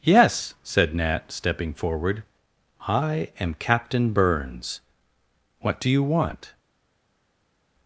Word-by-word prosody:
"Yes," - - +6
said 85 -1 +2
Nat, 80 -1 -1
stepping 80 -3 -3
forward, 90 +6 -3 0.6
"I 155 +9 0
am 90 -5 -3
Captain 120 +4 +1
Burns. 75 - 0 0.8
What - - -2
do 130 - 0
you 140 +1 +4
want?" 155 +3 -1
95 Hz, 100 wpm, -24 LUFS, 80-125 Hz, 0.8 s, Yes